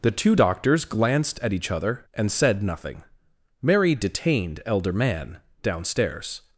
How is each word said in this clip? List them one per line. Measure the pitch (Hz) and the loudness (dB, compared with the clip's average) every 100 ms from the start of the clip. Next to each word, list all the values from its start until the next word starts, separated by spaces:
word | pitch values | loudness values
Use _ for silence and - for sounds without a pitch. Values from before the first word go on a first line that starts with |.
The | 117 | 0
two | - 208 | 2 4
doctors | 208 98 95 131 160 | 6 4 4 2 2
glanced | - 107 113 143 151 - | 0 0 2 2 -2 -4
at | 117 | -2
each | 95 - | -2 -4
other | 85 98 127 - | -2 -2 -4 -10
and | - 104 | -4 -2
said | - 139 101 | 2 2 2
nothing. | 101 82 73 - - _ _ _ _ _ | -2 -4 -8 -12 -20 _ _ _ _ _
Mary | 135 202 185 | 2 4 4
detained | 135 98 - 170 139 87 76 | 2 -2 -2 0 0 -2 -8
elder | - 101 90 | -2 0 0
man | 92 127 82 71 82 _ _ | 0 0 -2 -8 -14 _ _
downstairs. | 107 90 85 - 98 71 - - _ | -6 -4 -4 -2 -2 -4 -12 -14 _